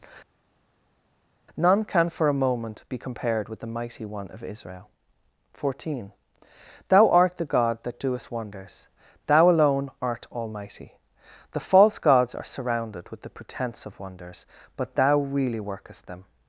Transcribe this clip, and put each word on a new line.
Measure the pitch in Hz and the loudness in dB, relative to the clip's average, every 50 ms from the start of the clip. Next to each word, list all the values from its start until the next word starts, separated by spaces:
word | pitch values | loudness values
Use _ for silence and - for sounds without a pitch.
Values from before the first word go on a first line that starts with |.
| - - - - - _ _ _ _ _ _ _ _ _ _ _ _ _ _ _ _ _ _ _ _ _ _ _ _ _ _ | -20 -20 -20 -20 -20 _ _ _ _ _ _ _ _ _ _ _ _ _ _ _ _ _ _ _ _ _ _ _ _ _ _
None | - 160 180 196 214 214 | 0 2 4 4 2 0
can | - - 180 170 175 | 0 0 0 0 0
for | - - 165 147 | 0 0 0 2
a | 143 139 | 2 2
moment | 135 131 123 120 113 113 107 - - _ | 0 0 0 -2 -4 -8 -10 -12 -10 _
be | 127 | -10
compared | 123 - 131 120 - - 120 113 110 104 104 | -8 -8 -10 -8 -4 -2 -2 -2 -2 -2 -6
with | 110 - | -10 -10
the | - 113 | -10 -8
mighty | 113 117 120 117 - - 113 | -6 -8 -8 -8 -8 -10 -10
One | 101 107 101 98 - | -8 -8 -8 -10 -10
of | - 113 | -12 -12
Israel. | 120 76 107 107 - 92 92 90 92 _ _ _ _ _ _ _ _ _ _ _ _ _ _ | -10 -10 -10 -10 -12 -12 -14 -14 -16 _ _ _ _ _ _ _ _ _ _ _ _ _ _
Fourteen. | - - 139 131 - - 165 147 123 101 98 _ _ _ _ _ _ - _ - - - - - - _ _ | -6 -4 -4 -4 -4 -6 -6 -6 -6 -8 -10 _ _ _ _ _ _ -20 _ -20 -20 -20 -20 -20 -20 _ _
Thou | 190 196 220 - | 6 6 6 6
'art | - 175 180 180 - | 6 6 4 4 0
the | - 170 | -6 -6
God | 143 - 127 117 117 117 113 | 0 0 2 2 2 -2 -4
that | - 123 - _ | -6 -10 -8 _
doest | - 135 127 123 - - | -4 -2 -2 -4 -6 -6
wonders,' | 123 117 110 104 101 98 95 95 - - - _ _ _ _ _ _ _ _ | -6 -6 -6 -8 -10 -14 -14 -14 -16 -16 -16 _ _ _ _ _ _ _ _
Thou | - 147 156 170 180 | 4 6 6 6 6
alone | 175 156 151 143 139 139 139 135 _ _ | 6 6 4 4 2 0 -4 -6 _ _
art | 131 123 117 - - _ | -4 -4 -4 -6 -10 _
Almighty. | - 123 117 110 110 104 101 101 - - - - _ _ _ _ _ _ _ - - - - _ | -8 -8 -8 -6 -8 -10 -10 -12 -12 -14 -16 -18 _ _ _ _ _ _ _ -20 -20 -20 -20 _
The | - 147 | -8 -8
false | - - - 185 202 220 - | -2 6 8 8 8 8 4
gods | - - 156 135 127 127 - - | 2 4 6 6 6 4 2 -4
are | - - | -6 -4
surrounded | - - - 120 123 117 117 113 110 101 90 - - | -4 -4 -4 -2 -2 -2 -2 -4 -6 -8 -12 -10 -12
with | - - | -14 -12
the | - 107 | -12 -14
pretence | _ - 113 - - - 131 120 113 - - | _ -14 -12 -12 -6 -6 -6 -6 -4 -6 -8
of | 107 - - | -8 -8 -10
wonders, | 98 95 92 90 90 90 87 - - _ - - - _ _ | -12 -12 -10 -12 -14 -12 -12 -14 -16 _ -20 -20 -20 _ _
but | - 127 - _ | -8 -8 -2 _
thou | - 131 143 147 | 2 4 4 4
really | 147 143 135 139 139 135 127 117 110 | 2 2 0 0 0 0 0 -2 -4
workest | 101 101 98 98 _ - 101 - - | -4 -6 -8 -8 _ -10 -10 -10 -8
them. | - 90 90 95 _ _ _ _ | -10 -14 -14 -14 _ _ _ _